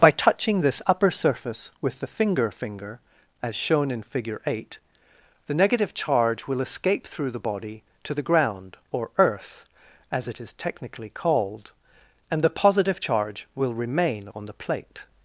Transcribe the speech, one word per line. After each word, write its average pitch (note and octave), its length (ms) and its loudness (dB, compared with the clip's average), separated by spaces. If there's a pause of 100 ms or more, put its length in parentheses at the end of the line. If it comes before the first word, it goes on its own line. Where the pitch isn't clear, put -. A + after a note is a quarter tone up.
By D#3+ 80 12
touching - 520 4
this C#3+ 260 2
upper F#3 240 4
surface - 680 -2
with C3 180 -2
the C3 80 -6
finger D#3 460 0
finger, G#2 480 -10 (420)
as A#2 140 -6
shown D3 340 2
in A#2 100 -4
figure A2+ 460 -6
eight, A2+ 320 -6 (720)
the D3 60 0
negative G3+ 380 2
charge A#2 540 0
will C3 140 -2
escape - 440 -2
through C#3 260 -6
the A2+ 80 -8
body G#2+ 440 -6 (220)
to - 100 -6
the C#3 80 -4
ground A2 540 0 (160)
or A#2+ 260 -4
"earth," A#2+ 460 0 (480)
as B2 160 -2
it A2+ 100 -10
is A2+ 140 -12
technically - 560 -10
called, A2 640 -2 (580)
and D#3+ 120 0
the D#3+ 80 4
positive F#3+ 500 2
charge G#2+ 580 -2
will C3+ 160 0
remain A#2+ 600 -2
on G#2 100 -8
the G#2 80 -10
plate. - 520 -8 (200)